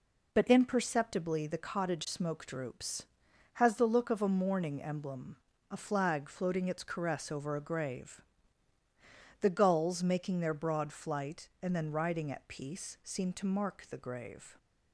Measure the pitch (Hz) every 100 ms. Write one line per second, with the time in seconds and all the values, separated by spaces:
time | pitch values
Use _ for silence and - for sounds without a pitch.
0 | _ _ _ 220 202 247 247 247 - 233
1 | 226 190 165 160 151 165 - 208 185 170
2 | - - 170 156 - 135 127 - - -
3 | - _ _ _ _ - 240 208 233 233
4 | 240 208 202 190 190 190 160 143 - 151
5 | 143 131 135 - _ _ _ 202 - 202
6 | 185 151 147 - 185 185 185 175 - -
7 | 170 147 - 147 147 147 147 165 147 127
8 | - - _ _ _ _ _ _ _ _
9 | - - - - 202 170 196 165 165 175
10 | 180 180 - 180 165 151 160 156 147 -
11 | - 147 139 165 - _ 180 175 156 151
12 | 165 165 147 - - - 135 180 - -
13 | - - 185 180 196 196 202 - - 131
14 | 127 123 117 - - - _ _ _